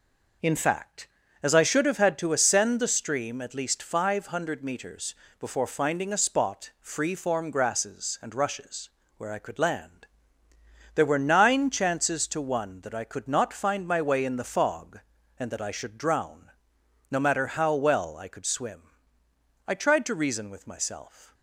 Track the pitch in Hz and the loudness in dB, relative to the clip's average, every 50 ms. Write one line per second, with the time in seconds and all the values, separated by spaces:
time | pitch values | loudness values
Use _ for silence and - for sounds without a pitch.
0 | _ _ _ _ _ _ _ _ - 160 156 - - 147 95 - - _ _ - | _ _ _ _ _ _ _ _ 0 0 0 2 2 2 2 2 -6 _ _ -20
1 | - _ _ _ _ _ _ _ - 143 151 160 160 - - 269 277 294 233 - | -20 _ _ _ _ _ _ _ 0 4 6 6 6 6 4 4 4 4 4 4
2 | 202 190 180 - 175 165 156 139 - - 196 196 214 233 240 233 247 - - - | 4 4 4 2 -2 0 2 4 4 6 6 4 4 4 0 0 0 0 0 -2
3 | - - 151 131 113 113 120 131 127 123 - 139 135 120 - - - - - 170 | 0 -2 -4 -2 -4 -6 -8 -8 -8 -8 -6 -6 -2 -2 -4 -4 -4 -2 0 2
4 | 180 196 202 202 190 - 175 175 170 160 151 127 135 135 127 113 - 90 - - | 2 2 0 0 -4 -4 -6 -4 -4 -4 -6 -4 -4 -6 -6 -6 -8 -14 -12 -10
5 | - - - _ - - _ _ - 117 - 139 123 - - - 143 147 165 175 | -10 -10 -10 _ -20 -20 _ _ -12 -4 -2 -2 -2 -2 -2 -2 -2 0 0 -2
6 | 190 196 208 190 - - _ 156 117 98 101 _ - - _ _ _ - - - | -4 -4 -2 -2 -2 2 _ 2 2 2 -2 _ -16 -20 _ _ _ -10 -4 -2
7 | 151 170 185 175 - 175 165 165 165 160 135 139 127 117 110 - - 104 95 95 | -2 -2 -2 -4 -2 -2 -2 -2 -2 -2 0 2 2 2 2 -2 -4 -4 -8 -10
8 | - - - - - 117 104 123 143 139 - - - - - - - - _ _ | -8 -8 -8 -8 -12 -8 -2 0 0 0 -2 -10 -14 -14 -14 -14 -14 -16 _ _
9 | _ _ _ _ 110 107 107 104 - - 110 - 151 170 147 98 80 85 - _ | _ _ _ _ -8 -8 -8 -8 -10 -12 -2 0 0 0 0 -4 -8 -16 -20 _
10 | - _ _ _ _ _ _ _ _ _ _ _ _ - - - - - _ - | -20 _ _ _ _ _ _ _ _ _ _ _ _ -20 -20 -20 -20 -4 _ 2
11 | 151 139 147 139 139 143 160 185 208 233 262 269 277 269 - - 196 180 170 156 | 4 4 4 2 4 6 8 8 8 8 6 4 0 -2 0 0 0 0 0 0
12 | - - 170 151 - - - 160 143 131 127 117 104 95 92 92 90 107 110 113 | -2 -2 0 -2 -4 -4 -4 -6 -2 0 -2 -2 -2 -4 -12 -14 -12 -8 -8 -8
13 | 113 _ - 139 110 131 139 165 - - - - - 196 202 202 185 175 175 170 | -8 _ -8 -8 -4 0 2 2 2 0 -4 -4 -2 -2 -2 -2 -2 0 0 0
14 | 156 143 139 135 131 131 127 123 120 - - 180 156 110 85 82 85 - - 104 | 2 2 2 2 0 -2 -2 -4 -6 -2 0 2 2 2 0 -4 -12 -16 -20 -20
15 | _ _ _ _ _ _ _ _ 127 117 113 107 107 104 101 - - 113 107 113 | _ _ _ _ _ _ _ _ -6 -6 -6 -6 -6 -6 -6 -8 -10 -10 -10 -4
16 | 139 160 160 131 98 80 78 82 - - _ _ _ _ _ _ _ _ _ _ | 0 0 0 0 -2 -6 -14 -20 -20 -20 _ _ _ _ _ _ _ _ _ _
17 | _ _ 135 135 139 147 135 135 131 123 - 156 160 156 156 143 135 151 143 110 | _ _ -2 2 2 2 2 2 0 -2 0 0 2 2 2 4 4 4 4 4
18 | 90 80 76 80 95 90 - 101 - - - - 127 110 95 82 85 _ _ _ | 0 -4 -8 -12 -14 -14 -16 -8 -6 -6 -6 -4 -6 -10 -10 -14 _ _ _ _
19 | _ _ _ _ _ _ _ _ _ _ _ _ _ - 190 190 - 285 302 302 | _ _ _ _ _ _ _ _ _ _ _ _ _ -6 -6 -2 2 4 4 4
20 | 240 - 226 160 151 139 117 110 104 101 98 92 - 107 90 - - - 107 76 | 2 -2 -2 0 0 -2 -2 -4 -8 -10 -14 -16 -16 -16 -8 -6 -6 -6 -6 -10
21 | 62 - _ - - - _ _ | -16 -20 _ -20 -20 -20 _ _